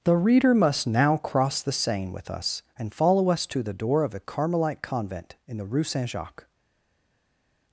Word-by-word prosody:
The 170 -1 +4
reader 250 +7 +5
must 145 - +3
now 140 +7 +3
cross 135 -1 -1
the 140 - -4
Seine 95 -7 -2
with 90 - -12
us - - -4
and 110 -2 -8
follow 180 - +3
us 175 +1 0
to 130 - -4
the 105 -2 -7
door 130 +10 0
of 110 - -7
a 100 - -10
Carmelite 155 - -2
Convent 95 -9 -7
in 115 - -11
the 100 - -8
Rue 135 +10 -1
Saint 130 -5 -4
Jacques. - - -11
140 Hz, 185 wpm, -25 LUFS, 110-165 Hz, -, reader